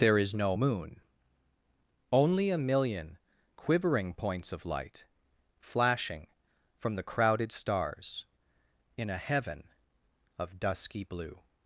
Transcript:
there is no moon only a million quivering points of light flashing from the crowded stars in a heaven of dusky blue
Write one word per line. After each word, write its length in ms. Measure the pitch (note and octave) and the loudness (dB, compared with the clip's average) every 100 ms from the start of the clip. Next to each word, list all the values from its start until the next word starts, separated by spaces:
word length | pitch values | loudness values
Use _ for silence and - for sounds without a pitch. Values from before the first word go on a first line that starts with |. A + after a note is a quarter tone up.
there 160 | A2+ G#2+ | 6 6
is 160 | G2 | 4
no 240 | G#2 G2+ | 2 2
moon 460 | F#2+ C3+ G#2 D#2+ - _ _ _ _ _ _ _ _ _ _ _ | 2 0 0 -6 -14 _ _ _ _ _ _ _ _ _ _ _
only 380 | B2+ D3+ F#3 G3 | 4 6 4 2
a 60 | E3+ | 0
million 640 | C3 C3+ C3+ G2 D#2+ E2+ _ _ _ - | 2 2 2 -2 -8 -16 _ _ _ -10
quivering 580 | - E3+ F3+ B2+ F#2 | 0 2 4 2 0
points 380 | E2+ G#2+ F#2 - | -2 -2 -2 -6
of 120 | F2 | -8
light 380 | E2+ C#2 C2+ - - _ _ _ _ _ | -4 -6 -6 -16 -20 _ _ _ _ _
flashing 720 | - A#2+ B2 B2 - D#2+ - _ _ _ _ _ | -4 2 4 2 -2 -8 -12 _ _ _ _ _
from 160 | A#2 | -4
the 80 | G2+ | -4
crowded 480 | - - A2+ A2 A2 | -4 2 4 4 -2
stars 760 | - - G2 D2+ - - - - _ _ _ _ _ _ - | -4 -2 -2 -2 -6 -12 -14 -16 _ _ _ _ _ _ -8
in 120 | G#2+ | -6
a 80 | F#2 | -6
heaven 480 | - C#3+ A2+ D2+ - _ _ _ _ _ _ - | -2 -2 -2 -12 -16 _ _ _ _ _ _ -10
of 220 | F2 F#2 | -8 -2
dusky 440 | G2+ F2 - G#2 | -2 -2 -4 -6
blue 360 | F#2+ F2 D#2+ - _ _ | -8 -6 -8 -10 _ _